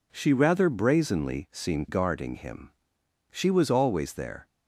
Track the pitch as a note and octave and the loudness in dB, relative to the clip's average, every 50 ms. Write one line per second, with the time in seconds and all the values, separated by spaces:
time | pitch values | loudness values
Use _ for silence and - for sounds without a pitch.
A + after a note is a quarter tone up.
0 | _ _ _ - - D3+ C#3 B2 C#3+ D#3+ F3+ F#3 F#3+ F3 B2+ F#2+ G#2+ B2 D3 E3 | _ _ _ -2 2 2 4 4 4 4 4 2 2 0 0 2 2 2 4 2
1 | D#3 - G2+ D#2+ C#2+ C2 C2 C#2 - _ _ - - F#2+ E2 D2 D2 - - F#2+ | 2 0 -2 -2 -2 -2 -4 -6 -8 _ _ -8 -4 -4 -2 -2 -4 -2 -2 -2
2 | F#2 F2+ D#2+ C2+ C#2 B1 B1 - - B1 G1+ - - - _ _ _ _ _ _ | 0 0 -2 -4 -6 -8 -8 -10 -12 -14 -14 -14 -18 -20 _ _ _ _ _ _
3 | _ _ _ _ _ _ - - - F#3 F#3+ F#3 D#3 - A#2+ B2+ C3+ C3 G2 D#2+ | _ _ _ _ _ _ -8 -2 0 2 4 4 4 4 4 2 4 2 0 -2
4 | C#2+ - - - C2 A#1 G#1 - - _ _ _ _ | -4 -4 -6 -10 -10 -10 -10 -14 -18 _ _ _ _